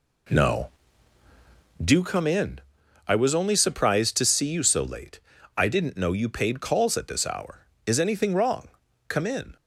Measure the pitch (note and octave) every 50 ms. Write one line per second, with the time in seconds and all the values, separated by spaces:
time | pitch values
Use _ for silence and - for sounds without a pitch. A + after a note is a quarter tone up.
0 | _ _ _ _ _ - - D2+ C#2 A#1+ A1+ A1+ - - _ _ _ _ _ _
1 | _ _ _ _ _ - - - - - - - _ _ _ - E2 F2 C3+ F3+
2 | F3+ - - F3+ D#3+ D3+ E3+ G3+ E3 - B1 - - _ _ _ _ _ _ _
3 | _ - G2+ A2 B2 C3+ D3+ E3 F#3 G3+ G#3+ - - - - - - A2 G2+ G#2
4 | F#2+ - - - B2+ - - - C#3 D3 E3 F3 D3 - - D#2 C2 B1+ A#1+ A1+
5 | - - - - _ _ - - - - _ - F#2 G#2+ A#2 G3 F3 C#3 - F#2
6 | F#2 F2 F2+ G2+ A#2 A2+ - - G#2+ A2 B2 C3 - - D3+ F#3+ A#3 A#3 - -
7 | B1 - B1 - - - - G1+ G1+ - - - _ _ _ _ _ - A2+ C3+
8 | E3+ G3+ A3+ F#3+ A3 G#3 F3+ F#3 A3 B3+ A3 - - - _ _ _ _ _ _
9 | _ _ - D3+ E3 G#3+ C4+ G3+ - - - _ _